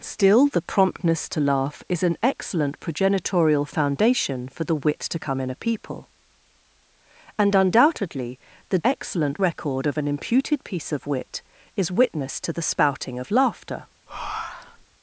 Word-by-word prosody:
Still 215 +7 +5
the 285 - -1
promptness 175 -4 +1
to 180 - -3
laugh 140 0 0
is 180 -2 -2
an 175 -2 +1
excellent 165 - -1
progenitorial 170 -3 +1
foundation 145 - +1
for 135 +5 -6
the 165 - -1
wit 150 0 -1
to 165 - -3
come 135 -4 -3
in 130 -1 -3
a - - -7
people; 230 - -5 1.3
and 205 -1 +3
undoubtedly 190 - +3 0.3
the 185 - +2
excellent 170 - -1
record 150 -8 -1
of 145 +1 -1
an 145 -1 -1
imputed 255 - 0
piece 170 -5 -6
of 145 - -4
wit 135 -3 -4 0.3
is 185 -3 -1
witness 170 - +1
to 165 - -4
the 170 - -5
spouting 135 -5 0
of 125 - -9
laughter. 260 +3 0
165 Hz, 145 wpm, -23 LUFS, 145-195 Hz, 1.3 s, Still